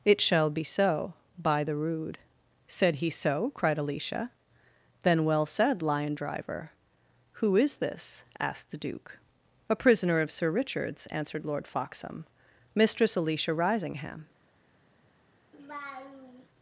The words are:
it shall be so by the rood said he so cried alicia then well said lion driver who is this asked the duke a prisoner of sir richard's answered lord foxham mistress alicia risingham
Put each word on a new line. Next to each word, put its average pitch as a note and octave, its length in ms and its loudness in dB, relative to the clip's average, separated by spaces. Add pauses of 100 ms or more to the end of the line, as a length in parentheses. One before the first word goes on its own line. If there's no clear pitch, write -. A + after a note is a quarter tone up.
it G#3 160 6
shall D#3 300 4
be D3+ 140 -2
so F3 500 0 (240)
by D3+ 260 2
the D3 120 -2
rood D#3+ 420 -4 (500)
said F3 280 2
he D#3+ 140 -2
so D#3 440 0
cried D#3 240 2
alicia D3+ 540 -4 (720)
then E3 220 4
well D#3 200 4
said G#3+ 360 0
lion D3 340 0
driver D3 560 -8 (640)
who G3+ 220 2
is C4+ 220 4
this - 460 -8 (160)
asked - 320 -6
the - 60 -10
duke - 420 -10 (500)
a A3+ 60 2
prisoner F#3 440 4
of D#3 120 0
sir - 180 0
richard's D3+ 580 -4
answered D#3 380 -6
lord D3 220 -6
foxham - 580 -8 (500)
mistress G#3+ 420 4
alicia D#3+ 360 0
risingham D#3+ 720 -2 (2250)